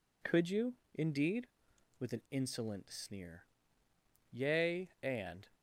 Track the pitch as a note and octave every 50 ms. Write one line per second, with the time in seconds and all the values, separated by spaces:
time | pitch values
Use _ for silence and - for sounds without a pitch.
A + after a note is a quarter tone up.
0 | _ _ _ _ _ - - E3+ E3+ E3+ F#3+ G#3 A#3 B3 B3 _ _ _ - -
1 | D#3 D#3+ C#3+ C#3+ C#3+ E3 G#3 B3 A#3+ - _ _ _ _ _ _ _ _ _ _
2 | C3 A#2 B2 A2 - _ C#3+ C3+ C3 B2+ - - A2+ A2 G#2 F#2+ - - - -
3 | - - G#2+ G2 F2 E2 E2 E2+ - _ _ _ _ _ _ _ _ _ _ _
4 | _ _ _ _ _ _ - A#2+ C3 C#3+ D#3 D#3+ E3+ E3+ E3+ F3+ F#3 - - _
5 | - C3+ C3 A2+ F#2+ F2 E2 F#2+ G#2+ - _ _